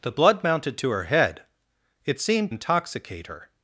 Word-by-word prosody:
The 125 Hz, -, -5 dB
blood 210 Hz, -, +4 dB
mounted 160 Hz, -5 st, -1 dB
to 135 Hz, -, -1 dB
her 95 Hz, -6 st, -2 dB
head. 85 Hz, -, +2 dB, 0.6 s
It -, -, -2 dB
seemed 215 Hz, -1 st, 0 dB
intoxicate 115 Hz, -, -4 dB
her. -, -, -15 dB
155 Hz, 165 wpm, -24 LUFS, 115-175 Hz, 0.6 s, blood